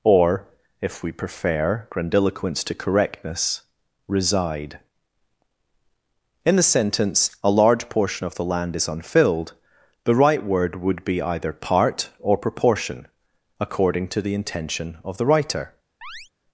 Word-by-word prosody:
or, 95 +1 +5 0.3
if - - -6
we - - -4
prefer 100 +8 -3
grandiloquence 95 +3 -1
to - - -5
correctness, - - -1 0.4
reside. 90 -6 -1 1.7
In 170 +3 +5
the 180 - +5
sentence, 105 - +4
"A 100 - +4
large 110 +3 +5
portion 95 -4 -1
of 90 - -6
the 85 - -4
land 85 -1 -3
is 85 - +1
unfilled," 80 - +1 0.5
the 120 - +3
right 145 -1 +5
word 95 -2 -1
would 95 -1 -3
be 90 -2 -1
either 80 -2 -3
part - - 0
or - - +2
proportion, 60 - -1 0.5
according 90 -1 0
to 105 - -2
the 100 0 -3
intention 85 -4 -5
of 95 0 -9
the 120 - -1
writer. 155 0 +1
95 Hz, 125 wpm, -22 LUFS, 85-105 Hz, 1.7 s, or